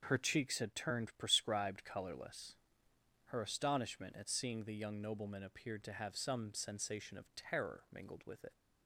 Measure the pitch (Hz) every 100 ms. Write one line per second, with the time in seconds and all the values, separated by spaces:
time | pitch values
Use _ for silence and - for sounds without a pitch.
0 | - 131 - 160 127 - 110 - - 120
1 | 113 - 113 - - 104 101 95 - 101
2 | 92 67 - - - - _ _ _ _
3 | _ _ - 123 101 - 143 143 113 -
4 | 92 - 104 - 127 113 107 107 107 107
5 | 107 107 104 101 95 - 120 107 110 104
6 | 107 - - 123 107 - - 104 - 107
7 | - 98 - - - 160 92 50 - -
8 | - - - - - _ _ _